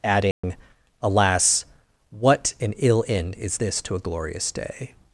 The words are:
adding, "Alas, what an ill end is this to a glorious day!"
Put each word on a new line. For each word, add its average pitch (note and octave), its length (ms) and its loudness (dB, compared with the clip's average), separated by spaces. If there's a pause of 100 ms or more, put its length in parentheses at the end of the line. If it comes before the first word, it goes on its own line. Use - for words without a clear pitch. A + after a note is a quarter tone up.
adding, G2+ 520 0 (480)
"Alas, G2 600 2 (440)
what A#2+ 500 2
an G#2+ 180 -2
ill A#2 300 4
end F#2+ 280 -2
is - 240 -6
this - 260 -4
to G2 120 -6
a F2+ 40 -4
glorious E2 520 -6
day!" - 440 -10 (180)